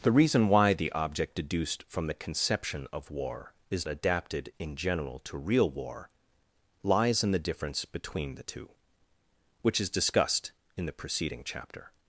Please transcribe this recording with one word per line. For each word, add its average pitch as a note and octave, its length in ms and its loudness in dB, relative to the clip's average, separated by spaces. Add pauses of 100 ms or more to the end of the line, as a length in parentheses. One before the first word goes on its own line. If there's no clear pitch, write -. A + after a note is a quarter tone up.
The A#2+ 80 6
reason B2+ 380 6
why G2+ 240 8
the E2 200 0
object D#2 420 -2
deduced E2 480 -2
from E2 240 -4
the D2+ 80 -2
conception - 760 -4
of D2 200 -10
War B1+ 420 -8 (160)
is F2+ 180 -4
adapted D#2 720 -2
in D#2 180 -6
general D#2+ 480 -4
to - 120 -10
real F#2 320 2
War C#2 400 -8 (760)
lies A2 400 4
in G2+ 100 2
the F#2 60 2
difference D#2 460 -4
between C#2+ 520 -6
the - 60 -14
two, - 280 -12 (920)
which A2 220 2
is F#2+ 80 -2
discussed - 600 0 (220)
in F2+ 120 -4
the D2 60 -4
preceding C2+ 520 -6
chapter. - 480 -12 (160)